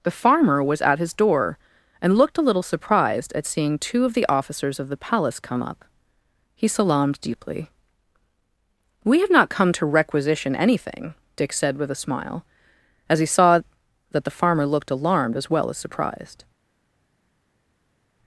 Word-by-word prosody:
The 175 - -1
farmer 240 - +4
was 145 +2 -1
at 140 - +3
his 170 -1 -4
door, 215 0 +1 0.4
and 185 +3 +3
looked 300 +5 +3
a 315 - +2
little 190 -7 +2
surprised 175 +3 0
at 150 - -5
seeing 150 -2 -2
two 240 +10 -1
of 255 -3 -1
the 240 - +2
officers 140 0 -2
of 140 -1 -8
the 140 - -7
Palace 230 +9 -2
come - - -6
up. - - -11 0.7
He 225 - 0
salaamed 145 -10 +1
deeply. 115 - -9 1.3
"We 275 +10 +4
have 410 - +1
not 335 -5 +6
come 195 -3 +3
to 170 - -2
requisition 150 -2 0
anything," 205 - -1 0.2
Dick 145 -3 -4
said, 140 -2 -1
with 145 -1 -5
a 135 - -6
smile, - - -7 0.7
as 160 0 +3
he 160 - +1
saw 175 +1 +6 0.5
that 150 - -3
the 140 +1 -8
farmer 170 -4 +2
looked 145 0 -2
alarmed 140 -3 0
as 135 +2 -7
well 160 - +1
as - - -9
surprised. - - -8
160 Hz, 160 wpm, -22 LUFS, 145-210 Hz, 1.3 s, not